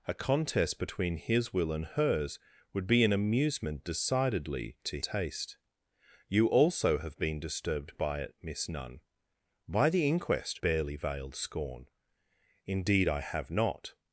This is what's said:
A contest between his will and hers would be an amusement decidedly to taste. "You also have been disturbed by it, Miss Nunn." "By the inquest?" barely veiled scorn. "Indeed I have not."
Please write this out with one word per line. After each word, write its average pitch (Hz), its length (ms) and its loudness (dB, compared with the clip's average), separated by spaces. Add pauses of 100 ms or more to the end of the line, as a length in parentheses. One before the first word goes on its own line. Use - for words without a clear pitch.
A 90 60 -2
contest 135 640 0
between 87 380 -2
his 117 360 0
will 82 180 2
and 78 140 -2
hers 90 540 -2 (340)
would 95 140 -2
be 117 160 6
an 104 100 6
amusement 104 720 0
decidedly 80 1000 -2
to 71 140 -6
taste. - 600 -6 (720)
"You 107 180 6
also 120 520 4
have 78 200 -6
been 78 220 0
disturbed 73 580 -4
by 73 240 -2
it, - 180 -8
Miss - 280 -8
Nunn." 65 320 -8 (680)
"By 117 220 2
the 165 180 2
inquest?" 143 520 -2
barely 78 360 0
veiled 69 380 -6
scorn. 65 540 -8 (760)
"Indeed 95 420 4
I 73 120 0
have 73 280 -6
not." 95 460 -2 (180)